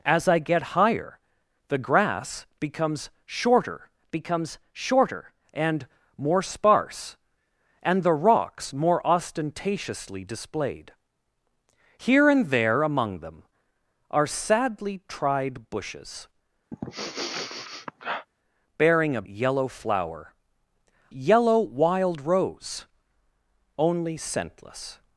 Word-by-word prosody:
As 165 Hz, +2 st, +3 dB
I 170 Hz, -2 st, +6 dB
get 165 Hz, +2 st, -1 dB
higher, 205 Hz, +5 st, +2 dB, 0.5 s
the -, -, -1 dB
grass -, -, +1 dB
becomes 150 Hz, 0 st, -4 dB
shorter 240 Hz, -2 st, +1 dB, 0.2 s
becomes 165 Hz, 0 st, -4 dB
shorter 260 Hz, -2 st, +1 dB, 0.2 s
and 155 Hz, -2 st, -2 dB, 0.3 s
more 165 Hz, +8 st, +1 dB
sparse, 210 Hz, +3 st, +2 dB, 0.7 s
and 180 Hz, +2 st, +2 dB
the 175 Hz, -1 st, +4 dB
rocks 215 Hz, +5 st, +2 dB
more 165 Hz, +5 st, +1 dB
ostentatiously 155 Hz, -, -3 dB
displayed. 115 Hz, -, -7 dB, 1.1 s
Here 280 Hz, +5 st, +6 dB
and 270 Hz, -5 st, +5 dB
there 120 Hz, +1 st, +3 dB
among 130 Hz, -11 st, -1 dB
them 80 Hz, -1 st, -16 dB, 0.7 s
are 150 Hz, 0 st, +3 dB
sadly 210 Hz, -, -1 dB
tried 135 Hz, -4 st, -3 dB
bushes, -, -, -10 dB, 2.5 s
bearing 160 Hz, -3 st, +4 dB
a 110 Hz, -, -5 dB
yellow 130 Hz, +7 st, -1 dB
flower, 115 Hz, -, -5 dB, 0.8 s
yellow 225 Hz, -, +5 dB
wild 175 Hz, -, +1 dB
rose, 180 Hz, +5 st, -2 dB, 0.9 s
only 165 Hz, +1 st, 0 dB
scentless. -, -, -8 dB
160 Hz, 90 wpm, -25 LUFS, 135-190 Hz, 2.5 s, I